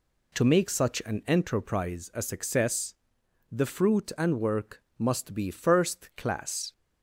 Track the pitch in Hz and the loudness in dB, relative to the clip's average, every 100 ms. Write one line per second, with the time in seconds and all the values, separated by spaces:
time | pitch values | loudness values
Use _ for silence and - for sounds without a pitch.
0 | _ _ _ - 123 170 190 - 127 - | _ _ _ 2 4 4 2 0 0 0
1 | - 107 - 170 175 110 - 104 90 87 | -6 -6 2 2 2 -4 -2 -2 -2 -6
2 | 85 - - 98 - 131 117 - - _ | -8 -8 -6 -6 -2 0 0 -2 -6 _
3 | _ _ _ _ _ 117 135 - 196 208 | _ _ _ _ _ -2 -2 2 2 2
4 | - - 170 131 110 107 104 - _ _ | -2 -2 0 2 0 0 -4 -18 _ _
5 | 117 123 - 104 95 - - 175 175 - | 0 0 -4 -4 -4 -2 4 4 4 -4
6 | - - 123 92 - - - _ _ _ | -14 -8 -4 -4 -6 -8 -8 _ _ _